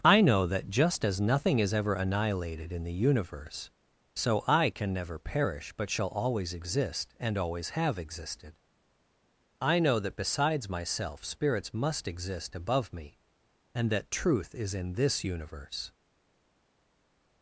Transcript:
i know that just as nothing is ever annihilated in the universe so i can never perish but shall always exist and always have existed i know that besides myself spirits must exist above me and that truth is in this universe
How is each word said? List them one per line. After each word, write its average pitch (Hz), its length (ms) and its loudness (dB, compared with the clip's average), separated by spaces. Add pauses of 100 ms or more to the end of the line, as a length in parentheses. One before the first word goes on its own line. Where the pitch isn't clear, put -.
i 190 180 10
know 104 260 6
that 95 200 -2
just 127 380 2
as 98 160 2
nothing 127 380 2
is 104 160 2
ever 104 180 2
annihilated 95 760 -2
in 87 120 -4
the 85 100 -6
universe 95 760 0 (460)
so - 320 2
i 147 240 4
can 98 220 -2
never 85 260 -4
perish 98 580 -4
but 104 140 -4
shall 101 160 0
always 101 480 -2
exist 87 640 -4
and 110 180 -2
always 87 340 -2
have 156 280 -2
existed 80 580 -10 (1040)
i 151 160 4
know 147 220 4
that 98 160 -4
besides 139 520 0
myself 85 560 -6
spirits 123 480 -2
must 143 360 -2
exist 90 480 -6
above 107 360 -2
me 78 260 -12 (580)
and 117 160 2
that 104 180 0
truth - 460 0
is 101 180 -4
in 90 200 -4
this 127 300 0
universe 80 680 -8 (1500)